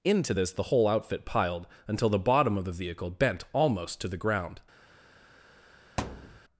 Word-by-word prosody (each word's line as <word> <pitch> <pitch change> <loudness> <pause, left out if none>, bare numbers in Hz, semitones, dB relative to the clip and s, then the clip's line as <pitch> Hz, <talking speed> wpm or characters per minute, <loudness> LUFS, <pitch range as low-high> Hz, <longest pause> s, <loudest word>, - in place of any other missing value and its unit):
Into 185 - +3
this 95 -2 0
the - - -2
whole 110 - +4
outfit 110 +1 -1
piled 85 +1 -1 0.2
until 110 +1 +1
the 105 - +3
bottom 120 +2 +4
of 95 - -3
the 95 - -5
vehicle 90 0 -7
bent 90 - +1
almost - - +1
to - - -4
the 95 - -6
ground. 100 -3 -2
95 Hz, 155 wpm, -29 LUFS, 90-110 Hz, 0.2 s, whole